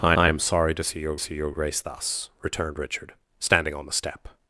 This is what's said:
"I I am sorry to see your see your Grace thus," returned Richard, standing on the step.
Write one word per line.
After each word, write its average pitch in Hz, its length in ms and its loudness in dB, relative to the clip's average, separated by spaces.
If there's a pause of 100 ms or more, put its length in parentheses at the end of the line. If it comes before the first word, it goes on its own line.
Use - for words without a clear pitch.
"I 82 140 8
I 87 120 8
am 78 100 4
sorry 80 380 2
to 80 80 -4
see - 160 -4
your 76 180 -4
see - 160 -8
your 76 160 -2
Grace 76 320 -4
thus," - 500 -8 (140)
returned 80 340 -4
Richard, - 360 -8 (260)
standing 78 340 2
on 71 140 -10
the - 40 -6
step. - 360 -6 (220)